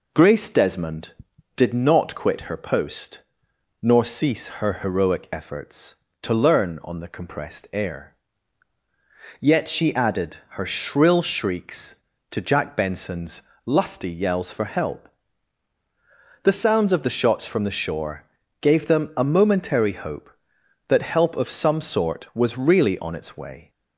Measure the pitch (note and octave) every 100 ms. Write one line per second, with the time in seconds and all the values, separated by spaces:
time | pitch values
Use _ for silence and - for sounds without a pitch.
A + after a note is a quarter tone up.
0 | _ - F3+ A3 - - G2 F#2 D#2+ D#2+
1 | - - - _ _ - A#2+ A#2+ C3 D#3+
2 | - - G#2 D2 - E2 - A#2+ D2 -
3 | - - _ _ _ _ _ _ A#2 A#2+
4 | A2 - D3+ A2 - - G#2 F#2+ G2 F#2
5 | F#2+ E2+ - E2+ - D2 - - - -
6 | _ _ - A2+ C#3 D3+ F#2 D#2+ - E2+
7 | E2+ - F2 - D2 - - G#2 G2 C#2
8 | C#2 _ _ _ _ _ _ _ _ _
9 | _ _ - - C3+ D#3+ - - D#3+ B2+
10 | A#2 G2 E2 - _ - F#2 - - C#3+
11 | D#3+ F3 E3 - G#2 F2+ - - - -
12 | _ _ _ - - D3 - - F#2+ F#2
13 | - F2 E2+ - _ _ - D3 F#3 -
14 | F#2 E2+ F#2+ F2+ F2+ - G#2 - A#2+ -
15 | _ _ _ _ _ _ _ _ _ _
16 | _ _ _ _ - F#3+ A3+ A3 G#3 F3
17 | C3 - A#2+ G2 - A2 G2+ - - D#2
18 | D#2 D2+ _ _ _ _ D3 D#3 D#3+ D#3
19 | D3+ - C3+ E3 G#3 G3 - C3 G#2+ F#2
20 | D#2+ D2 _ _ _ _ _ _ _ C3+
21 | - E3 E3 - B2 - D#3 D#3 - G#2
22 | E2 - - A2+ A#2+ A#2+ C3+ F#3 A#2 F#2
23 | E2 E2 - - C#2 C2 D#2+ _ _